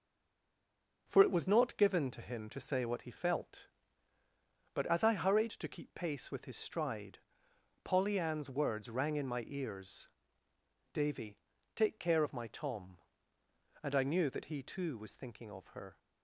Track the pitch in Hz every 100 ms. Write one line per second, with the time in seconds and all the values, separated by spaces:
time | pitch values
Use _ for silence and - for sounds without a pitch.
0 | _ _ _ _ _ _ _ _ _ _
1 | _ 190 190 175 151 214 254 - 196 180
2 | 135 117 90 120 107 - - 131 120 120
3 | - - 170 147 - - - _ _ _
4 | _ _ _ _ _ _ _ - 139 170
5 | 226 196 175 208 226 - - - - -
6 | 170 143 - 131 - 117 - 165 147 110
7 | 101 - _ _ _ _ _ _ - 185
8 | 202 202 165 156 143 127 135 107 107 117
9 | 147 151 135 123 117 143 123 98 95 -
10 | - _ _ _ _ _ _ _ _ 160
11 | 151 139 107 - _ _ _ - 220 -
12 | 175 165 151 123 117 - 143 110 92 90
13 | _ _ _ _ _ _ _ - 147 139
14 | 135 175 151 - - 147 131 - 175 117
15 | 110 - 123 - 110 98 - 110 98 -
16 | _ _